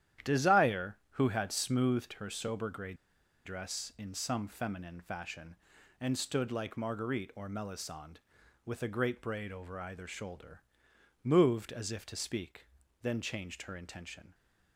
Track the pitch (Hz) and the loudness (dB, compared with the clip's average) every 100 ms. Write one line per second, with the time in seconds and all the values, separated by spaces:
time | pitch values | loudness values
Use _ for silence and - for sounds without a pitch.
0 | _ - - 139 160 196 143 95 92 - | _ -8 2 4 8 10 8 4 -4 -8
1 | _ - 131 110 98 - - 127 127 123 | _ 2 4 4 0 -2 2 4 6 4
2 | - - 101 - 113 113 110 95 95 92 | 0 -10 -8 -4 -2 -2 -4 -4 -8 -8
3 | _ _ _ _ - 92 92 - - - | _ _ _ _ -10 -8 -6 -6 -8 -10
4 | 101 95 - 120 101 - 117 92 87 85 | -8 -6 -2 -2 -2 -4 -4 -2 -8 -12
5 | - 90 87 - 80 85 _ - - _ | -8 -8 -6 -10 -12 -18 _ -20 -20 _
6 | 127 131 - 139 120 117 110 - 113 110 | -2 -2 0 0 0 -2 -4 -4 -4 -2
7 | 113 131 92 - 101 104 104 92 - 80 | -2 -2 -4 -10 -6 -4 -4 -6 -8 -10
8 | 76 85 _ _ - _ - 117 117 107 | -12 -18 _ _ -20 _ -6 -2 -2 2
9 | 123 120 117 107 104 95 90 95 92 92 | 2 0 -4 -4 -4 -8 -8 -8 -8 -10
10 | 90 - 98 87 80 - _ _ _ _ | -10 -8 -8 -10 -14 -20 _ _ _ _
11 | _ _ 123 160 147 117 - 120 101 110 | _ _ 6 8 8 6 -4 -6 -4 -6
12 | - - - 113 87 - - _ _ _ | -6 -8 -2 -2 -4 -14 -20 _ _ _
13 | 120 120 - 107 90 - - 90 87 87 | 0 0 -2 -4 -6 -10 -10 -10 -10 -12
14 | 85 - - - _ _ _ | -12 -14 -16 -20 _ _ _